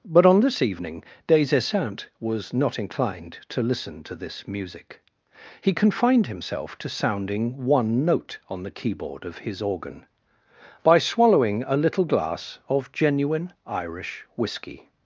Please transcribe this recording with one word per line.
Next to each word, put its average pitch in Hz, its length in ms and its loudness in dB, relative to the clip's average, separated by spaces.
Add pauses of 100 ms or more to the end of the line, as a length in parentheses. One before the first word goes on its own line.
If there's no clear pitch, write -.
But 170 220 6
on 185 140 10
this 247 240 2
evening 87 400 -4 (240)
Des 156 280 4
Esseintes 127 520 -2 (120)
was 113 340 -4
not 127 260 0
inclined 92 680 -6
to - 140 -4
listen 95 420 -4
to - 100 -10
this 82 340 -12
music. 95 540 -10 (600)
He 196 120 2
confined 226 540 2
himself 87 520 -8
to - 100 -10
sounding 110 760 -2
one 123 400 2
note - 340 -2 (100)
on 92 140 -8
the 98 80 -8
keyboard 80 540 -6
of 87 140 -10
his 98 220 -8
organ, 80 440 -6 (760)
by 165 160 8
swallowing 143 680 4
a 135 100 0
little 160 280 2
glass 87 540 -2 (100)
of 139 220 -2
genuine 151 600 0 (120)
Irish 87 600 -8 (100)
whiskey. - 540 -6 (160)